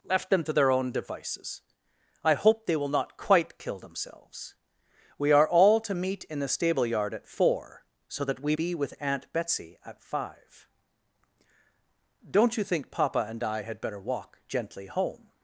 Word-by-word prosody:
'Left 185 0 0
them 190 -4 +4
to 155 - -3
their 140 -3 +5
own 130 -1 +1
devices. - - -6 0.6
I 160 - +6
hope 220 +8 +4
they 170 - +1
will 145 -2 -1
not 145 - -1
quite 185 -5 +3
kill - - -7
themselves. - - -10 0.6
We 145 +1 +2
are 150 +1 +8
all 195 +7 +7
to 220 -3 -4
meet 190 +2 -3
in 150 -2 -6
the 140 - -2
stable 165 -2 +2
yard 105 -3 -1
at - - -9
four, - - 0 0.2
so 140 - -4
that 135 -1 -2
we 150 +2 +1
be 165 +3 0
with 145 -4 -3
Aunt 140 -2 -3
Betsy 165 - -2
at - - -15
five.' - - -8 1.6
'Don't 230 +3 +4
you 210 - +1
think 170 -7 -3
papa - - 0
and 115 +1 -9
I 110 -2 -2
had 110 +1 -9
better 105 -2 -6
walk - - -6
gently 100 0 -5
home?' - - -4
150 Hz, 175 wpm, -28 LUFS, 130-175 Hz, 1.6 s, are